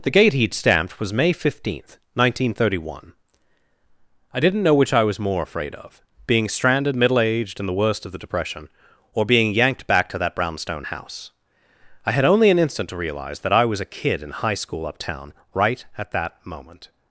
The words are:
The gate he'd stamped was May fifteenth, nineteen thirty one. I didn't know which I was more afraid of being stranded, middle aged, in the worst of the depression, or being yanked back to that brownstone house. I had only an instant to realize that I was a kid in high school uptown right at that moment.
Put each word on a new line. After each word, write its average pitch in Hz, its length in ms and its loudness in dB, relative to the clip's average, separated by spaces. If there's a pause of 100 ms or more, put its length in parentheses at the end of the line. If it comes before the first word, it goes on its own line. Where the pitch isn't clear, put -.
The - 80 -2
gate 208 220 6
he'd 120 220 0
stamped 90 440 2
was 101 140 -4
May 143 180 2
fifteenth, - 640 -6 (180)
nineteen 123 400 0
thirty 92 340 0
one. - 240 -16 (1200)
I 127 60 -4
didn't 185 240 2
know 160 100 4
which 139 200 4
I 117 100 4
was 104 160 0
more 98 240 -2
afraid 76 320 -8
of - 260 -18 (240)
being 113 240 2
stranded, 135 460 0
middle 123 240 4
aged, 113 400 -2
in 101 80 -6
the 92 60 -2
worst 104 320 0
of 98 60 -10
the 92 60 -10
depression, 80 520 -8 (440)
or 107 140 0
being 113 260 4
yanked 123 320 0
back 92 240 2
to - 80 -8
that 87 180 -2
brownstone 80 500 -6
house. - 480 -14 (760)
I 101 60 -2
had 131 140 2
only 208 240 6
an 180 100 4
instant 139 300 -2
to 90 80 -10
realize 73 420 -8
that 92 140 0
I 117 120 6
was 107 160 -2
a - 140 -10
kid 92 280 -4
in 73 60 -12
high 107 260 -4
school 80 300 -8
uptown 71 480 -10 (220)
right 107 280 0 (140)
at 104 140 -10
that 85 240 -4 (100)
moment. 80 440 -16 (220)